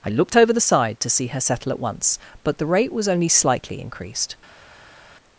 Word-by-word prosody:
I -, -, -6 dB
looked 170 Hz, -, -1 dB
over 235 Hz, 0 st, +6 dB
the 235 Hz, -, 0 dB
side 120 Hz, -, +2 dB
to 120 Hz, -, -2 dB
see 125 Hz, +1 st, +2 dB
her 130 Hz, +2 st, -7 dB
settle 125 Hz, -2 st, -2 dB
at -, -, -10 dB
once, -, -, -1 dB, 0.2 s
but 150 Hz, -, -3 dB
the 155 Hz, -, -4 dB
rate 190 Hz, +9 st, 0 dB
was 215 Hz, -2 st, -3 dB
only 175 Hz, -3 st, 0 dB
slightly 165 Hz, -, +2 dB
increased. -, -, -7 dB
165 Hz, 200 wpm, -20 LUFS, 125-205 Hz, 0.2 s, over